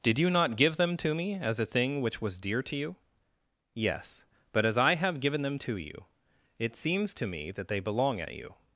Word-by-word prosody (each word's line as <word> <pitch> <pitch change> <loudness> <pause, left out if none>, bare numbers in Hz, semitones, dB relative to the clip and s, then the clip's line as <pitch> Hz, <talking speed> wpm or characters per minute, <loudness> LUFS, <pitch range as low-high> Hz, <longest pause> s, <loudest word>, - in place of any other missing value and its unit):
"Did 115 -1 +4
you 170 +4 +5
not 170 -9 +4
give 155 +6 +5
them 175 -1 +3
to 155 -2 0
me 180 +6 -2
as 115 - -2
a 115 - +2
thing 130 +5 +1
which 115 -3 -2
was 100 -5 -4
dear 105 +7 -1
to 145 - -5
you?" 150 +5 -4 0.8
"Yes, - - -3 0.3
but 110 0 +3
as 110 +1 +2
I 130 +8 +7
have 180 -3 0
given 145 +2 +1
them 140 0 -2
to 120 -5 -4
you, 75 -4 -11 0.5
it 115 0 -3
seems 195 - 0
to 115 - -3
me 85 -2 -6
that 100 +1 -8
they 105 -2 -1
belong 115 +5 0
at - - -7
you." - - -12
130 Hz, 225 wpm, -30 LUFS, 110-160 Hz, 0.8 s, I